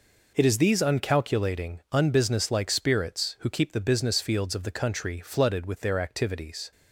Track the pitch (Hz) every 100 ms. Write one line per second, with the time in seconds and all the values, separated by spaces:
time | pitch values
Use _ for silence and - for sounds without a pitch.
0 | _ _ _ - 135 113 180 208 143 139
1 | - 143 - 117 98 90 85 85 _ 135
2 | 156 135 117 113 - 110 98 - 135 120
3 | 85 - - - 120 - 156 117 101 123
4 | 120 - - 107 95 98 95 - 123 107
5 | 92 87 - - 127 95 90 95 104 92
6 | 87 - 113 90 80 - - _ _